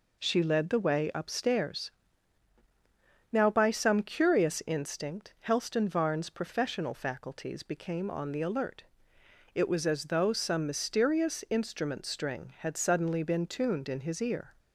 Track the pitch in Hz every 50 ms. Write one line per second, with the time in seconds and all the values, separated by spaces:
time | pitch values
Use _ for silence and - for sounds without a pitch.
0 | _ _ _ _ - - - 180 165 160 156 156 156 175 - 233 190 160 147 147
1 | 151 156 - 156 160 - - - - 247 247 226 165 - - - - - _ _
2 | _ _ _ _ _ _ _ _ _ _ _ _ _ _ _ _ _ _ _ _
3 | _ _ _ _ _ _ - 220 214 214 208 226 214 220 226 - - 226 208 208
4 | 208 - - - 320 349 349 233 170 156 - - - - 160 147 143 - - -
5 | 156 143 160 208 _ - _ _ - - 226 247 - - - 233 214 196 165 170
6 | 160 156 156 160 165 - _ - 175 - - - 175 - - - 165 127 127 -
7 | - 135 127 131 - 131 135 - - 131 135 143 - - 156 - - - 170 165
8 | 190 202 - 156 143 143 143 147 160 175 214 269 247 - - - - _ _ _
9 | _ _ _ _ _ - - - _ _ _ - 180 - 180 165 151 165 156 143
10 | - - 170 165 180 208 226 - - - 170 165 156 147 139 - - - - 214
11 | 226 285 311 320 330 320 - - - _ 226 226 220 - - - 160 147 135 -
12 | - - - - 151 143 127 - - 131 - - - 160 156 - - - 175 170
13 | 165 165 165 165 160 160 170 170 170 - - - 254 254 196 143 135 143 131 135
14 | 131 165 165 - 226 247 202 - - - _ _ _ _